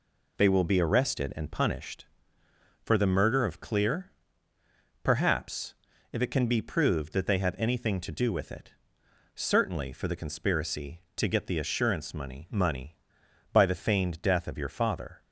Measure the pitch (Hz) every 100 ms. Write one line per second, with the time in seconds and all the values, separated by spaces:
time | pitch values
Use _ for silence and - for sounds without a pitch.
0 | _ _ _ - 101 95 87 92 82 107
1 | 139 - 69 - 78 - 135 65 - -
2 | - _ _ _ _ _ _ _ - 110
3 | 95 92 107 135 107 - - 104 104 160
4 | 185 _ _ _ _ _ _ _ _ _
5 | - 123 170 71 - - - _ _ _
6 | _ 113 120 135 120 117 110 - 143 82
7 | 76 95 92 95 95 87 110 123 110 98
8 | - 76 120 85 - - - _ _ _
9 | _ _ _ - - 214 - 85 67 65
10 | 90 87 76 - - 85 80 - 71 82
11 | _ - 104 104 - 85 76 - 120 90
12 | - 78 69 65 80 107 90 67 65 _
13 | _ _ _ _ _ 110 95 90 - 101
14 | 90 80 98 90 80 69 71 - 117 85
15 | 60 - _